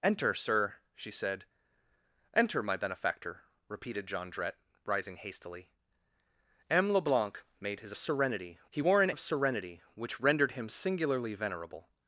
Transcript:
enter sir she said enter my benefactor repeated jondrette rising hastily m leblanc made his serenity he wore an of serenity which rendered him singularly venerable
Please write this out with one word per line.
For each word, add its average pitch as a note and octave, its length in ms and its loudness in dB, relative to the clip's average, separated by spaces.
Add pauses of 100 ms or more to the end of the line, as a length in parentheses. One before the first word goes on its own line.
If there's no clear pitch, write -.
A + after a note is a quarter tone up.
enter D#3 300 2
sir G#2 420 0 (200)
she - 160 -10
said G2 340 -2 (880)
enter D3 300 2
my G2 140 0
benefactor F2+ 680 -4 (240)
repeated G#2 400 -8
jondrette F2+ 480 -4 (300)
rising G2 320 -2
hastily F2+ 540 -12 (1000)
m F#3+ 220 4
leblanc C#3 520 2 (160)
made G2+ 220 -6
his G#2+ 160 -12
serenity A#2+ 640 0 (120)
he D3 100 -4
wore F#3 240 6
an F#3 80 4
of - 100 -4
serenity A#2+ 640 -2 (140)
which A#2 240 -6
rendered C#3+ 340 4
him A#2 140 -6
singularly C3+ 680 0
venerable F2 540 -6 (180)